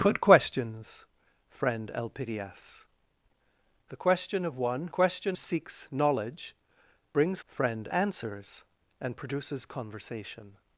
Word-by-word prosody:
"Put 200 Hz, +2 st, +5 dB
questions, 120 Hz, -, +6 dB, 0.5 s
friend 115 Hz, -3 st, -2 dB
Elpidias! 110 Hz, -6 st, -7 dB, 1.0 s
The -, -, -11 dB
question 185 Hz, +1 st, +2 dB
of 160 Hz, -6 st, -4 dB
one 125 Hz, +6 st, -1 dB
question 185 Hz, +1 st, +2 dB
seeks 170 Hz, -2 st, -4 dB
knowledge 135 Hz, -5 st, 0 dB, 0.6 s
brings 170 Hz, +6 st, +2 dB
friend 115 Hz, -5 st, -2 dB
answers 115 Hz, -, -2 dB, 0.3 s
and 125 Hz, -2 st, -5 dB
produces 140 Hz, -1 st, -5 dB
conversation." 110 Hz, -4 st, -10 dB
130 Hz, 95 wpm, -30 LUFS, 110-170 Hz, 1.0 s, questions